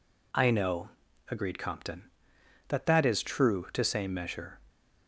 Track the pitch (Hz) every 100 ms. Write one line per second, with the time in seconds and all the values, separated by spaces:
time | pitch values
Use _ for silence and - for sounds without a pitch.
0 | _ _ _ - 127 110 92 87 104 -
1 | _ _ - 113 95 - - 80 - 87
2 | - _ _ _ _ _ _ 139 - 160
3 | 131 104 - - 131 98 - - 117 107
4 | 98 92 87 - 76 - - _ _ _